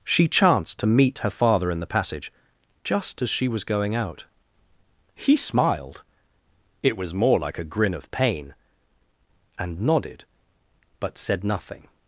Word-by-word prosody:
She 170 - +4
chanced 160 - +4
to 105 - 0
meet 130 +4 +4
her - - -1
father 105 -4 +2
in 85 -1 -3
the 85 - -7
passage - - -3 0.5
just - - -3
as - - 0
she 130 - +1
was 115 -4 -2
going 105 0 -2
out. 115 -3 -5 0.9
He 285 - +4
smiled 285 - +1 0.8
(it 135 -5 +2
was 90 -3 -7
more 120 +7 +4
like 75 +1 -6
a 80 -2 -7
grin 105 +2 0
of 80 - -11
pain) 100 - -2 1.1
and 90 0 -6
nodded, 155 +7 -1 0.7
but - - -6
said 100 0 -1
nothing. 100 -6 -6
105 Hz, 150 wpm, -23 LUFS, 90-125 Hz, 1.1 s, She